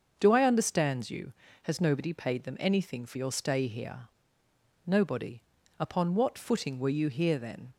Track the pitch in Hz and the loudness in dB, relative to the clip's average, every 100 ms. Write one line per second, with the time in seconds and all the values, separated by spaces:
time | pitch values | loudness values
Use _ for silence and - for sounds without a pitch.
0 | _ _ 202 240 269 233 - - 147 127 | _ _ 6 6 6 4 2 2 0 -2
1 | 113 - 139 - - - - 156 170 139 | -6 -10 -12 -16 -20 -10 -6 0 2 2
2 | 160 165 139 123 131 131 190 196 170 120 | -2 -4 -2 -2 -6 -4 0 0 -2 -8
3 | 120 127 131 - - 135 131 113 123 127 | -8 -6 -4 -2 -2 0 -2 -6 -10 -12
4 | 120 _ _ _ _ _ _ _ 170 196 | -18 _ _ _ _ _ _ _ 0 2
5 | 185 123 117 120 _ _ _ _ 165 185 | 2 -2 -6 -12 _ _ _ _ -2 0
6 | 175 185 262 - - 233 147 131 135 147 | 2 2 0 -2 -2 -2 -2 -2 -2 0
7 | 151 123 170 143 113 104 123 | -2 0 0 0 -4 -10 -14